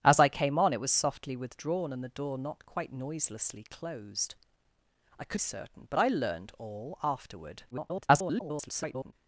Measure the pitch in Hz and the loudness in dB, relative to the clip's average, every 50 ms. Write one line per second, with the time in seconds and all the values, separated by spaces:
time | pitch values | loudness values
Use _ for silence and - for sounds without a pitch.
0 | - 147 147 - 147 143 - - 156 139 143 160 190 180 131 101 123 135 - - | 10 8 10 10 8 6 6 2 0 2 4 4 4 4 2 0 0 0 2 2
1 | - 143 - - - 143 131 123 127 120 - - - 147 170 185 175 147 131 127 | 2 0 -2 -2 -8 -8 -6 -6 -6 -10 -10 -8 -4 -4 -2 -2 -2 -4 -6 -6
2 | 127 123 _ - 143 143 135 131 131 147 - _ - - - 180 165 - 131 127 | -8 -8 _ -6 -6 -4 -4 -4 -6 -6 -8 _ -18 -8 -8 -8 -6 -6 -8 -8
3 | 127 143 160 156 - - 107 107 - - - 104 110 - - - - 170 160 117 | -8 -6 -4 -4 -4 -6 -4 -8 -8 -8 -8 -10 -14 -16 -14 -12 -10 -10 -10 -10
4 | 104 104 101 - - - - _ - _ _ _ _ _ _ _ _ _ _ _ | -12 -10 -6 -6 -6 -6 -6 _ -20 _ _ _ _ _ _ _ _ _ _ _
5 | _ _ - - - _ - 208 - - - 98 - - _ - - - 139 151 | _ _ -16 -16 -10 _ -4 -4 -4 -4 -6 -8 -10 -12 _ -20 -10 -2 2 2
6 | 214 262 240 156 123 104 82 82 95 110 - - 117 107 104 104 113 143 180 - | 4 4 2 2 0 0 -2 -4 -8 -14 -16 -14 -12 -10 -10 -10 -10 -10 -8 -2
7 | - 151 139 - - - - 87 78 76 - - - _ 120 139 156 - - - | -2 -2 -2 -2 -6 -16 -16 -14 -12 -14 -14 -16 -16 _ -10 -10 -8 -6 -8 -2
8 | - - 143 151 190 170 156 240 - 143 147 147 - - - - - 151 - 131 | 6 6 6 8 8 0 -2 -2 -2 -4 -6 -6 -6 -6 -6 -4 -4 -4 -4 -6
9 | - - - _ _ | -6 -8 -12 _ _